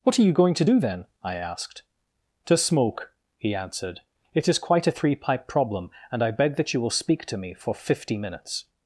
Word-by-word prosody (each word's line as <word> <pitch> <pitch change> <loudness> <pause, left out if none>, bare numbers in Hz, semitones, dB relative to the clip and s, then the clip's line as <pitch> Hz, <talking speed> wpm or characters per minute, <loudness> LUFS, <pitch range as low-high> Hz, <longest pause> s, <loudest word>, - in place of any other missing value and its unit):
"What 255 0 +4
are 240 - +8
you 185 -4 +6
going 180 0 +5
to 165 - +3
do, 245 +8 +6
then?" 90 - -2 0.2
I 90 - -4
asked. 85 -1 -8 0.6
"To 170 - +5
smoke," 165 - +1 0.2
he 105 - -2
answered. 95 -2 -6 0.3
"It 160 +1 +1
is 175 -2 +5
quite 170 0 +2
a 165 - +5
three 150 -2 +1
pipe 135 -2 -2
problem, 105 -11 -1 0.2
and 120 -1 -1
I 115 - +2
beg 140 +5 +1
that 155 -2 0
you 130 - +1
will 115 -1 -1
speak 165 -1 +1
to - - -6
me 95 -1 -9
for - - -4
fifty 110 - -3
minutes." 100 -5 -7
135 Hz, 215 wpm, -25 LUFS, -, 0.6 s, are